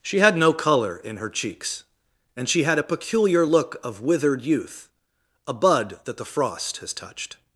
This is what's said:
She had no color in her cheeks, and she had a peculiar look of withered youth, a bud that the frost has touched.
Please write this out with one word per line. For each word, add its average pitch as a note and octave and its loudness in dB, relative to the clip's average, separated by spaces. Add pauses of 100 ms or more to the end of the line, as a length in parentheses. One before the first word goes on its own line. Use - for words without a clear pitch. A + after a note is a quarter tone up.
She - -2
had G3+ 6
no D#3+ 6
color B2+ 2
in A2 -10
her A2 -6
cheeks, - -8 (520)
and B2+ -6
she E3 2
had D#3 2
a D3 2
peculiar E3+ 2
look D#3 2
of G#2 -8
withered C#3 0
youth, B2+ -4 (580)
a C3+ -6
bud A#2 2
that A#2+ -8
the A2+ -10
frost - -4
has - -12
touched. - -14 (180)